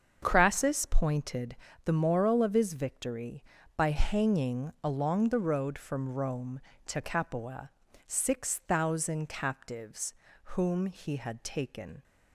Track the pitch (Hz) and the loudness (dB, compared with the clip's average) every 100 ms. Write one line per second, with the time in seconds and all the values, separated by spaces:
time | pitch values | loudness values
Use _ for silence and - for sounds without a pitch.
0 | _ _ - 185 185 - 277 294 - - | _ _ 2 6 6 4 0 0 6 6
1 | 156 147 - 123 120 - - - - 160 | 6 0 -2 -6 -8 -12 -20 -6 0 2
2 | 160 175 208 240 220 214 208 147 135 _ | 4 4 4 4 4 2 2 -2 -6 _
3 | 123 117 120 135 - - - - 156 151 | -8 -6 -8 -12 -18 -20 -12 0 0 4
4 | - 208 214 190 127 123 139 - 151 139 | 4 4 4 2 2 -2 -6 -6 -4 0
5 | 147 185 226 240 165 147 139 139 - 135 | 0 2 2 2 0 0 -2 -8 -6 -4
6 | 131 127 135 123 127 131 - - - - | -4 -2 -4 -4 -8 -10 -14 -20 -8 -8
7 | - 170 165 123 117 131 143 _ _ - | -4 -4 -4 -8 -8 -12 -16 _ _ -20
8 | - - - - - - - 170 160 160 | -8 -4 -2 -2 -4 -6 0 0 2 -2
9 | 160 156 151 - 135 131 - 120 110 - | -2 -4 -6 -4 -4 -6 -10 -12 -12 -10
10 | - - - - - - 180 175 190 - | -10 -10 -20 -20 -8 -2 0 0 -4 -6
11 | - 143 123 113 - - 131 - 92 147 | -6 -6 -6 -10 -8 -6 -6 -10 -14 -16
12 | _ _ _ | _ _ _